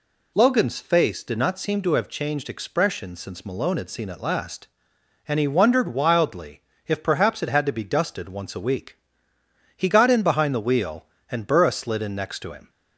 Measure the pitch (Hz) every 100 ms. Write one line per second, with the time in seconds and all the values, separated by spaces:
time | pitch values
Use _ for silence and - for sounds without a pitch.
0 | _ _ _ 190 254 247 135 - - 175
1 | 131 92 - 113 143 185 - 202 180 139
2 | 104 - 147 151 - - - - 196 -
3 | 92 90 - 92 101 92 147 170 90 -
4 | 101 87 120 175 87 - - _ _ _
5 | _ _ - 151 143 147 226 254 180 120
6 | 156 170 160 90 76 73 _ _ - 151
7 | - 143 208 - 143 143 143 113 101 143
8 | 160 - 90 95 98 98 107 135 - _
9 | _ _ _ _ _ _ _ _ 185 208
10 | 247 240 180 143 151 127 107 127 87 78
11 | _ _ _ 117 104 151 160 - - 110
12 | 104 101 95 - 90 76 - _ _